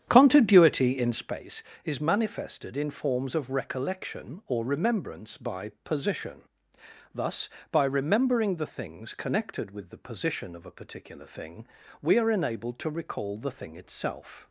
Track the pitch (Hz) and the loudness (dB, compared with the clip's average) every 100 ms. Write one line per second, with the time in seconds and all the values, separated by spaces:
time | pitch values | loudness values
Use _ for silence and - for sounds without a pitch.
0 | _ 247 285 294 196 196 165 - 127 135 | _ 8 10 8 10 10 10 6 2 2
1 | 120 117 - 85 - - - - - 131 | 0 -2 -6 -8 -8 -16 -16 -12 -8 -2
2 | 151 208 220 - 101 - 95 123 147 - | 0 2 0 -4 -10 -10 -8 -4 -6 -4
3 | 147 127 131 160 131 135 - 131 147 185 | -2 -2 -2 -4 -2 -4 -4 -4 -4 -4
4 | - 92 98 175 _ 120 117 143 214 226 | -8 -10 -12 -14 _ -2 0 0 0 0
5 | 113 82 107 - 117 92 107 _ - 147 | -4 -12 -14 -10 -8 -6 -8 _ -4 -2
6 | 160 175 95 69 _ _ _ _ - - | -2 -4 -8 -12 _ _ _ _ -20 -20
7 | - 120 123 - - - - 156 139 139 | -12 -4 -4 -4 -10 -10 0 2 4 0
8 | 147 214 262 240 214 170 151 - 90 82 | 2 2 2 2 0 -2 -4 -6 -10 -10
9 | 110 - 131 165 220 - 101 101 92 98 | -14 -8 -2 -2 -2 -8 -6 -8 -12 -16
10 | - 113 165 - 95 87 90 - 98 - | -12 -4 -4 -4 -10 -12 -14 -16 -14 -14
11 | - 76 76 - 80 90 117 - - - | -14 -16 -14 -12 -12 -12 -18 -20 -20 -6
12 | 147 226 226 214 139 113 120 123 160 156 | 2 2 2 0 -2 -2 -6 -6 -6 -6
13 | 160 - 101 104 135 - 90 80 - - | -8 -6 -4 -4 -6 -8 -12 -12 -14 -6
14 | 127 71 - - - | -6 -6 -14 -20 -20